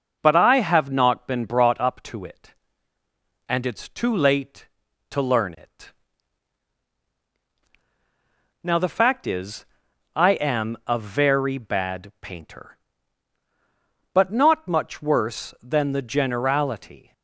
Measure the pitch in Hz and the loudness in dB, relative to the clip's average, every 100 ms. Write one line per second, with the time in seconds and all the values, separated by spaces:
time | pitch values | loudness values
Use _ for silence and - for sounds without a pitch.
0 | _ _ 156 160 208 269 170 170 139 135 | _ _ 4 6 4 4 2 0 2 2
1 | 127 - - 123 110 123 120 120 127 - | 2 2 -4 -6 -2 2 2 2 -2 -4
2 | - 110 90 - - _ _ _ _ _ | -14 -12 -12 -16 -20 _ _ _ _ _
3 | _ _ _ _ - 127 123 - - - | _ _ _ _ -4 -4 -2 -8 -16 -4
4 | 247 214 139 139 131 - - _ _ _ | -2 2 2 2 -4 -20 -20 _ _ _
5 | _ 143 131 123 95 82 - _ - _ | _ -4 2 2 0 -8 -20 _ -20 _
6 | _ _ _ _ _ _ _ _ _ _ | _ _ _ _ _ _ _ _ _ _
7 | _ _ _ _ _ _ _ _ _ _ | _ _ _ _ _ _ _ _ _ _
8 | _ _ _ _ _ _ 175 170 165 - | _ _ _ _ _ _ -2 0 0 0
9 | 233 262 113 92 98 - _ _ _ _ | 0 0 -4 -4 -6 -12 _ _ _ _
10 | _ 139 180 196 147 120 110 117 - 120 | _ 0 2 2 -2 -2 -4 -8 -4 -4
11 | 104 101 143 139 135 135 113 101 92 92 | -2 0 2 2 -2 -6 -4 -4 -2 -6
12 | 98 _ - 87 76 - - _ _ _ | -12 _ -14 -14 -14 -20 -20 _ _ _
13 | _ _ _ _ _ _ _ _ _ _ | _ _ _ _ _ _ _ _ _ _
14 | _ 185 185 220 294 311 - 165 127 - | _ 2 2 4 4 2 0 -2 -2 -8
15 | 151 139 110 - - - 127 151 143 139 | 0 0 0 -6 -14 -18 -4 -2 0 -4
16 | 120 143 131 123 131 143 143 110 - 71 | -2 -2 0 0 0 0 -2 -6 -12 -20
17 | _ _ | _ _